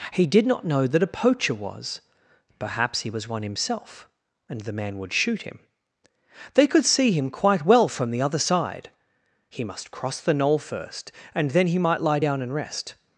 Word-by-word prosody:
He 180 -1 +3
did 215 +8 +5
not 250 -5 0
know 135 -5 +1
that 165 +8 +2
a - - +2
poacher 250 +7 +1
was: 100 -3 -9 0.6
perhaps 120 +1 -2
he 115 - -7
was 110 0 -7
one 115 -2 -6
himself, 105 -1 -5 0.4
and 110 - -9
the 110 +1 -9
man 105 -2 -7
would 95 -2 -10
shoot 230 -3 +1
him. - - -14 0.9
They 270 +2 +7
could 325 +1 +4
see 260 -4 +5
him 145 -7 -1
quite 195 +3 +1
well 225 +1 +7
from 125 -4 -4
the 120 +2 -2
other 145 +3 -1
side! 180 +1 -1 0.6
he - - -7
must - - -10
cross 130 +3 -6
the 165 - +2
knoll 145 +1 +2
first, 145 - -10 0.2
and 150 -4 0
then 180 +5 +4
he 175 +1 0
might 170 -2 +1
lie 150 -2 +1
down 145 -3 0
and 125 +1 -6
rest. 150 0 -6
150 Hz, 195 wpm, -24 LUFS, 120-185 Hz, 0.9 s, They